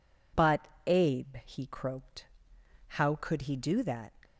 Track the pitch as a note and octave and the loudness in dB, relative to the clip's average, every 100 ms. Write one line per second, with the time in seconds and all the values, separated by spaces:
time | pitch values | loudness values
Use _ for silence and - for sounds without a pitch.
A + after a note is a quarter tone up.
0 | _ _ _ - D#3 D3+ - - - F3+ | _ _ _ 2 4 4 -2 -10 2 4
1 | E3 B2+ C3 B2+ - - B2+ - C3 C3 | 4 2 -6 -14 -12 -12 -10 -8 -8 -8
2 | - - - - _ - _ - - - | -14 -20 -20 -20 _ -20 _ -20 -12 0
3 | D3 D3+ - D3+ C3+ C3+ C#3 G#3+ G#3 A#2 | 0 0 -4 -4 -4 -4 0 -2 -2 -6
4 | G#2+ - - | -10 -20 -20